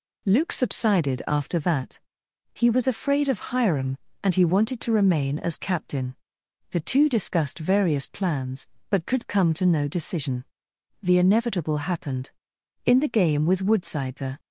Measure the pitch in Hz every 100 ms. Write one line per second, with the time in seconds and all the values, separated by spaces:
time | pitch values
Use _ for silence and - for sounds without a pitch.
0 | _ _ 202 220 330 - 240 - 220 196
1 | 143 127 - 147 - 170 175 143 127 -
2 | _ _ _ _ _ - 240 233 262 226
3 | - 285 277 240 - 247 233 143 131 135
4 | - - 196 180 170 190 220 247 - 220
5 | 196 160 139 143 - - - 180 - 139
6 | 127 - _ _ _ _ _ 175 - 269
7 | 294 226 - 180 147 - 160 202 185 143
8 | - - 185 143 127 131 - - - 190
9 | - 254 - 202 170 160 180 160 147 170
10 | - 165 135 127 - _ _ _ _ _
11 | 180 180 180 214 233 190 156 151 147 165
12 | 139 131 131 _ _ _ _ _ - 254
13 | 269 226 170 147 151 185 190 214 - 147
14 | 131 131 135 139 _